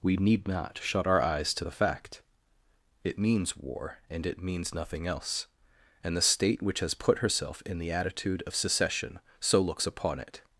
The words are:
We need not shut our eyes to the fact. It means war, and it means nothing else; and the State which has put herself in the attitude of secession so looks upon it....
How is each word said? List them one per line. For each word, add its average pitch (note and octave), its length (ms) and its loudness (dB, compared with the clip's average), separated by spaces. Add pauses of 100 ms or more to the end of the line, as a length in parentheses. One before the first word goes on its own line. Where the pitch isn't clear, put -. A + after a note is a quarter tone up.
We F#2 160 4
need G2+ 300 4
not F#2 340 -4
shut - 240 0
our F#2 160 6
eyes D2+ 340 0
to D#2+ 100 -4
the D#2 80 -4
fact. - 520 -2 (800)
It - 160 -4
means G#2 380 0
war, - 420 -10 (120)
and D#2+ 160 -4
it - 160 -4
means F2+ 320 -4
nothing E2 320 -6
else; - 400 -4 (580)
and E2+ 120 0
the F2+ 60 2
State - 400 4
which G2 180 0
has E2+ 140 -2
put - 240 4
herself - 460 -2
in F2+ 140 -6
the E2 140 -4
attitude F2+ 540 -2
of - 80 -8
secession - 680 0 (200)
so - 200 4
looks F2 260 0
upon D#2+ 320 -2
it.... - 240 -14 (180)